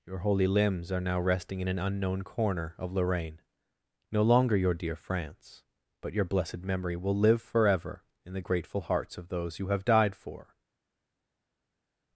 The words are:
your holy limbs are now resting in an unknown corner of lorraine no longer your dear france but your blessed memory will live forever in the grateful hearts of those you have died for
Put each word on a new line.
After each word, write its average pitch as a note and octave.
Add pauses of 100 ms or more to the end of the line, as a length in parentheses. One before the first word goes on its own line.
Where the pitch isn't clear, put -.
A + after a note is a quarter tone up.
your F#2
holy F#2+
limbs G2
are F#2
now F2+
resting F#2
in F#2
an F#2+
unknown F#2+
corner F#2
of F2+
lorraine F2+ (720)
no G#2+
longer A#2
your F2+
dear E2
france - (380)
but D#2+
your G2
blessed F2+
memory F2+
will F#2+
live A2
forever F#2+ (220)
in F#2
the F#2+
grateful F2+
hearts -
of F2
those E2+
you G2
have G2
died A2
for - (1600)